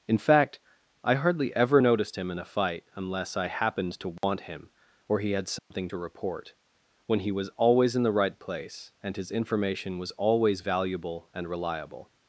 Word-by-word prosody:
In 110 - +4
fact, 145 +6 +5 0.4
I 125 - +5
hardly 150 -2 +1
ever 125 +4 +7
noticed 120 -6 +4
him 90 -1 -4
in 85 - -6
a - - -8
fight 90 -5 -2
unless 95 -1 -5
I - - 0
happened 90 -2 -2
to 95 - -6
want 95 +3 -2
him, - - -13 0.4
or 105 - +2
he 105 0 -2
had 95 -2 -2
something 90 +1 -6
to - - -7
report, 85 -1 -7 0.5
when 110 -3 +2
he 105 +2 -3
was 95 0 -3
always 120 +1 +6
in 125 - +3
the 110 -2 +3
right 100 -2 +1
place, - - -9
and 100 0 -6
his 95 -2 -7
information 100 -5 -2
was 90 0 -6
always 110 -2 +3
valuable 90 -3 -3
and 90 -1 -7
reliable. 85 -2 -6
100 Hz, 185 wpm, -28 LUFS, 90-115 Hz, 0.5 s, ever